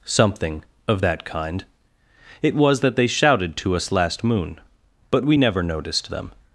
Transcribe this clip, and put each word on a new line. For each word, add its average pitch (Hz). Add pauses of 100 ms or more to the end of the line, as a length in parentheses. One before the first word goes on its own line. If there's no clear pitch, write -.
"Something 87 (220)
of 98
that 85
kind 82 (760)
it 151
was 139
that 127
they 123
shouted 110
to 92
us -
last 87
moon, 92 (480)
but 127
we 147
never 110
noticed 80
them. - (220)